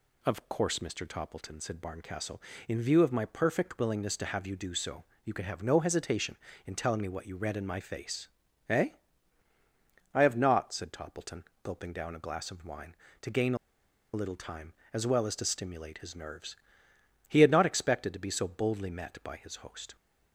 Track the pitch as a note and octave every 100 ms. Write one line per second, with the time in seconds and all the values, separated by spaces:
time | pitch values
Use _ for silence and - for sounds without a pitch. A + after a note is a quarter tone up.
0 | _ _ - A2+ _ - G2 - E2+ -
1 | E2+ E2+ D#2 D#2 - D#2 - E2 E2 E2
2 | - D2+ - D2 - - - A#2 A#2+ D#3+
3 | D#3 B2 A2 - E3 - F3+ - A#2 G#2
4 | G2+ - G2 G2+ F#2+ F#2 F#2+ E2+ - C#2+
5 | - _ - - F#2+ E2+ G#2+ D#3 E3+ E3+
6 | - G#2+ - - - - - F#2+ B2+ A2
7 | G2 F#2 G2+ F#2 G#2+ G#2 F#2+ F#2 - C#2
8 | - - - _ _ _ - A2+ B3 -
9 | _ _ _ _ _ _ _ _ _ _
10 | _ C3+ C#3+ A#2 C3+ A#2 - - E2+ -
11 | E2 - - E2+ - _ - F2+ F2 E2+
12 | E2 E2 E2 D#2+ - F2+ E2 D2+ D#2 -
13 | - _ - A#2+ B2+ B2 _ _ _ _
14 | _ G#2+ G2 F2+ - D#2+ D#2+ _ - A2+
15 | A#2 B2+ G#2+ - - - F#2 E2 D#2+ D#2
16 | F2 F2 D#2 D#2 - - _ _ _ _
17 | _ _ _ D3+ D3 D#3+ F3 - - B2
18 | G2+ F#2 G2 - F2+ F2+ G#2+ G#2 F#2+ F2
19 | D#2+ - - D2 - - - - - -
20 | _ _ _